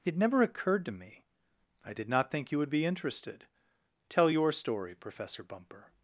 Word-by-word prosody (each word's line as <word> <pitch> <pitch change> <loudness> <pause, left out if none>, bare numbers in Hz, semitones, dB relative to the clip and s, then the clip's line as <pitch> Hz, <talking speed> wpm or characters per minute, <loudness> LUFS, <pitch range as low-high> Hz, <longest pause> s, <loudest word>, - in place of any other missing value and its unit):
it 175 -2 -2
never 230 +6 +4
occurred 195 -4 +1
to - - -6
me. 90 -3 -17 0.6
I - - -10
did 110 0 -9
not 130 +1 +2
think 145 -5 -5
you 150 - 0
would 150 -1 -1
be 150 +2 +1
interested. 180 +2 -4 0.6
Tell 170 -2 +5
your 155 -1 +3
story, 105 - -1
Professor 90 - -10
Bumper." 90 -2 -18
150 Hz, 180 wpm, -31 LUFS, 115-175 Hz, 0.6 s, Tell